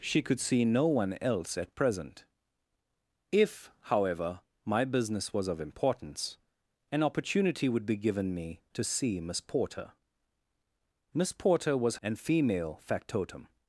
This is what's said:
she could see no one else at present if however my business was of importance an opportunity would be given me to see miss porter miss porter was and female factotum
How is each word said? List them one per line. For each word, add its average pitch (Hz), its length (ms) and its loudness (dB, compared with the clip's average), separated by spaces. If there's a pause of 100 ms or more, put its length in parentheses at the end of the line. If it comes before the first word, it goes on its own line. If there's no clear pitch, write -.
she - 220 0
could 127 160 0
see 120 260 2
no 120 220 4
one 107 340 2
else 107 360 -2
at 87 180 -8
present 92 500 -2 (1040)
if - 380 2 (120)
however 90 600 0 (240)
my 107 180 2
business 117 480 -2
was 98 160 -2
of 82 140 -2
importance 78 760 -4 (540)
an 151 120 0
opportunity 156 680 0
would 113 160 0
be 110 100 2
given 101 380 0
me 82 280 -8 (120)
to 123 100 -4
see 107 380 -2
miss 85 200 -6
porter - 500 -4 (1200)
miss 175 200 0
porter 160 440 2
was 117 240 0
and 110 180 -4
female 101 640 0
factotum - 680 -4 (180)